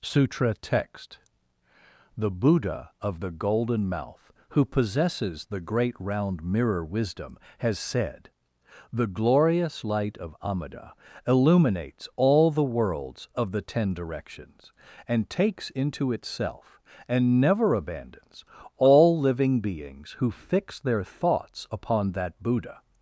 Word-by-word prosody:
(Sutra 130 -5 +1
text.) - - -4 1.0
The 110 -2 -1
Buddha 145 - +1
of 100 -6 -4
the 95 0 -6
Golden 105 +4 -1
Mouth, 90 -3 -9 0.2
who 145 - +4
possesses 125 - -1
the 100 -2 -6
Great 115 +7 -1
Round 100 -2 -4
Mirror 95 0 0
Wisdom, 100 +2 -6 0.2
has - - -1
said: - - -4 0.6
"The 120 0 0
glorious 145 - +2
light 105 -1 -3
of 80 -2 -12
Amida 95 -7 -7 0.3
illuminates 130 - +4
all 145 +5 +6
the 155 -1 +1
worlds 110 - -3
of 120 -6 -2
the 105 - -2
Ten 100 -1 -3
Directions, 85 -2 -12 0.3
and 115 -3 -1
takes 195 +3 -1
into 135 -1 -2
itself 110 - -7 0.3
and 125 0 +4
never 200 - +4
abandons 60 - -8 0.3
all 150 +6 +8
living 135 -2 +2
beings 75 -8 -8
who 125 - +1
fix 190 - -3
their 120 -7 -1
thoughts - - -2
upon 105 -4 -1
that 90 -2 -6
Buddha!" 120 -1 -3
115 Hz, 125 wpm, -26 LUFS, 95-135 Hz, 1.0 s, all